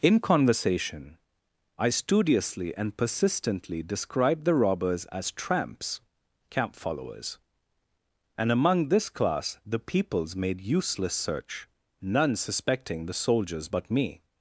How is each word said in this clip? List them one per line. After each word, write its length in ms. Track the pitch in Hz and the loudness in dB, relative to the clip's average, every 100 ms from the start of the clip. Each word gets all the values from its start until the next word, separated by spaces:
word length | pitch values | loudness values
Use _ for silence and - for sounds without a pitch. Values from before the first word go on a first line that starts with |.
In 180 | 156 220 | 6 6
conversation 1000 | - 165 131 113 101 90 - 76 69 78 _ _ _ _ _ - | 6 6 6 4 2 0 -2 -10 -14 -20 _ _ _ _ _ -2
I 140 | 120 | 0
studiously 840 | 120 - 208 170 113 - - 90 | 0 2 2 4 2 2 -6 -6
and 220 | - 107 - | -4 -6 -2
persistently 840 | 117 - 196 - - 95 - 82 | -4 2 0 0 -2 -2 -4 -6
described 640 | 82 101 - 131 127 160 | -4 -6 -4 2 2 2
the 100 | 156 | 2
robbers 500 | 156 104 92 92 90 - | 4 4 2 0 -2 -4
as 180 | 95 - | -8 -8
tramps, 720 | - - 180 69 - - - _ _ _ _ _ | -10 -4 -2 -2 -8 -10 -10 _ _ _ _ _
camp 260 | - 117 | -4 -4
followers; 640 | - 87 73 64 53 - - _ _ _ _ _ _ _ _ _ - | -4 -6 -6 -8 -10 -12 -14 _ _ _ _ _ _ _ _ _ -2
and 120 | 113 | 2
among 380 | 120 156 185 143 | 4 4 2 2
this 220 | 202 - | 0 0
class 480 | - 101 73 - - 104 | 0 0 0 -6 -12 -6
the 120 | 113 | -6
peoples 580 | - 180 196 95 80 92 | -2 -2 0 -2 -2 -4
made 260 | 95 92 | -4 -4
useless 520 | 98 170 - - 90 | -2 -2 -2 -4 -4
search, 540 | - - 73 - - - _ _ _ | -4 -4 -6 -8 -14 -14 _ _ _
none 360 | 95 117 151 110 | -2 0 2 -2
suspecting 720 | - 101 - 131 - 80 82 | -4 -4 -2 -2 -4 -6 -6
the 60 | |
soldiers 540 | - - 117 90 80 | -4 2 2 0 -6
but 240 | 78 90 - | -4 -6 -2
me. 320 | 123 110 - _ _ | -2 -2 -8 _ _